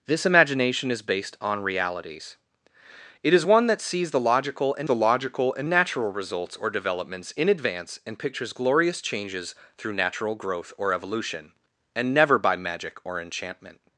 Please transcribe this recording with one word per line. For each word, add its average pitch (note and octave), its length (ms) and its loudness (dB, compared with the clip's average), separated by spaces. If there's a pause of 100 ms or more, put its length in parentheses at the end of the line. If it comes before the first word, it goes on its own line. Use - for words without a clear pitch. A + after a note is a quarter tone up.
This D#3 180 0
imagination C#3 640 4
is A2 120 -4
based G2 360 -2
on G#2 220 -2
realities; F2+ 720 -4 (840)
it D#3+ 140 6
is D#3+ 100 6
one A3 220 6
that A3 160 0
sees F3 300 -2
the B2 140 2
logical C3+ 500 2
and D3 140 -4
the A#2+ 140 2
logical B2+ 540 2
and C#3+ 140 -6
natural E3 440 0
results F2+ 420 -6
or G#2+ 160 -4
developments F#2 600 -4
in D#3+ 160 0
advance A2+ 580 -2
and A2+ 100 -10
pictures C3 360 -6
glorious D#3 480 2
changes F#2+ 540 -8 (220)
through G#2+ 180 -8
natural G2 400 -2
growth F#2+ 420 -6
or G2 160 0
evolution, F2+ 580 -6 (460)
and B2 180 0
never C#3+ 240 6
by F#2 160 2
magic E2+ 500 -8
or F2+ 140 -6
enchantment. E2+ 600 -12 (180)